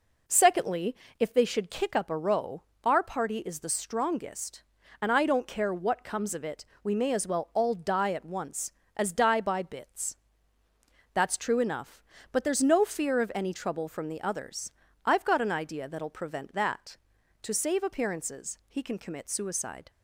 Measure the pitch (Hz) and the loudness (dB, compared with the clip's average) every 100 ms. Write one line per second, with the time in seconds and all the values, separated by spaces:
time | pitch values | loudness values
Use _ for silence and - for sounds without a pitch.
0 | _ _ _ - 359 359 - 170 185 - | _ _ _ 6 8 6 -2 -2 -2 -4
1 | - _ 220 247 233 - 185 - 392 226 | -20 _ 2 4 4 0 -4 -4 0 0
2 | 190 160 170 190 90 147 _ _ 226 302 | 0 -2 2 2 0 -10 _ _ 2 2
3 | 359 269 226 214 - 160 165 - - 226 | 2 -2 -2 -2 -6 -8 -4 -4 -4 -2
4 | 262 294 - - - - _ _ _ - | 0 -2 -6 -10 -10 -12 _ _ _ -4
5 | 208 254 311 262 247 214 208 180 190 240 | 2 4 4 2 0 -2 0 0 0 -2
6 | - 214 208 165 151 - - _ 208 208 | -4 -4 -2 -4 -6 -10 -16 _ -2 0
7 | 262 226 185 175 151 - 233 202 160 190 | 2 0 0 -2 0 0 0 0 0 0
8 | 202 170 156 185 143 - - _ _ - | 2 -2 -4 -6 -6 -6 -8 _ _ -2
9 | 202 175 226 226 196 190 180 135 - - | -2 4 4 4 2 -2 -4 -10 -14 -8
10 | - - _ _ _ _ _ _ _ _ | -8 -8 _ _ _ _ _ _ _ _
11 | _ 185 190 - - 233 233 135 127 - | _ 0 0 0 0 2 2 -2 -8 -20
12 | _ - - 254 285 277 269 339 415 - | _ -20 -2 -2 0 2 6 6 4 0
13 | 285 254 220 196 190 180 185 160 156 - | 0 0 0 -2 -4 -2 -4 -4 -6 -6
14 | 156 160 190 185 - - - _ _ _ | -6 -4 -4 -4 -8 -10 -12 _ _ _
15 | - 370 - 330 220 160 160 151 135 160 | 2 2 4 2 2 -2 -4 -8 -6 -6
16 | 156 - 165 147 - 185 202 - - - | -8 -6 -8 -6 -6 -2 0 -2 -12 -20
17 | _ _ _ _ - 208 302 381 381 - | _ _ _ _ -4 -2 2 0 0 -2
18 | 226 170 - - - - _ 277 262 208 | -2 -2 -6 -10 -12 -14 _ -8 -6 -6
19 | - 147 - - 202 175 120 69 - _ | -6 -10 -6 -6 -2 -4 -4 -10 -16 _